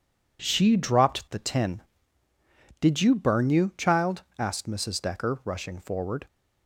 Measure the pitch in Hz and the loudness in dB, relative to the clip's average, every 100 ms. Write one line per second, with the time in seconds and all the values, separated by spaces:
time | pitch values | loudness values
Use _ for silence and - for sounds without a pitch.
0 | _ _ _ _ - - 202 220 143 123 | _ _ _ _ -6 2 4 2 4 4
1 | 135 - - 107 - 131 104 92 _ _ | 4 2 -10 -10 -4 -2 -2 -4 _ _
2 | _ _ _ _ _ _ _ - 156 143 | _ _ _ _ _ _ _ 0 0 4
3 | 214 240 127 110 127 156 190 - - 170 | 2 4 2 2 4 2 0 -2 0 2
4 | 180 185 _ - 107 - - 104 - 98 | 0 -4 _ -6 -6 -6 -8 -6 -6 -6
5 | 92 90 113 131 107 92 - 92 - 92 | -6 -4 -4 -4 -6 -8 -8 -14 -8 -6
6 | 90 127 - _ _ _ | -4 -8 -10 _ _ _